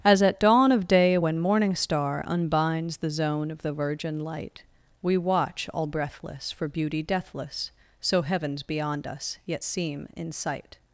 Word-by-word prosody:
As 200 -1 +8
at 190 - +4
dawn 240 +5 +8
of 220 -8 +3
day 180 -1 +6
when 165 -2 +1
Morning 200 +2 +3
Star 145 -4 0
unbinds 160 -1 0
the 160 - -3
zone 150 0 -1
of 155 0 -11
the 155 - -3
virgin 150 +2 -4
Light, 155 0 -9 0.4
We 185 +1 +2
watch, 180 -2 0
all 160 -2 -2
breathless, 145 -2 -6
for 160 - -5
beauty 155 +1 -3
deathless, 185 +2 -4 0.3
so 185 -2 +3
heaven's 150 -4 -3
beyond 150 0 -4
us, 135 +1 -6
yet 165 -4 -4
seem 165 -7 -3
in 165 -1 -8
sight. - - -5
160 Hz, 165 wpm, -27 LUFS, 150-180 Hz, 0.4 s, As